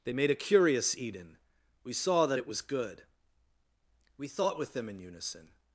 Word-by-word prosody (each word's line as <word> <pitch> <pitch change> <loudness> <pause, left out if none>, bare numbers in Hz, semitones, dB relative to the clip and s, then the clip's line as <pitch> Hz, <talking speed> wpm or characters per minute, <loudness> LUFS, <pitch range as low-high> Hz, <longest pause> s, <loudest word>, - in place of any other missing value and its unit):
They 120 - -5
made 140 +3 +2
a - - +2
curious 170 - +4
Eden. 95 -10 -11 0.5
We 125 - -10
saw 170 +4 +4
that 135 -3 0
it 125 - -4
was 110 - -3
good. - - -6 1.1
We 145 +1 -9
thought 190 +8 -1
with 150 - -7
them 120 -4 -6
in 100 -2 -13
unison. 85 -2 -10
125 Hz, 175 wpm, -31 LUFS, 95-145 Hz, 1.1 s, curious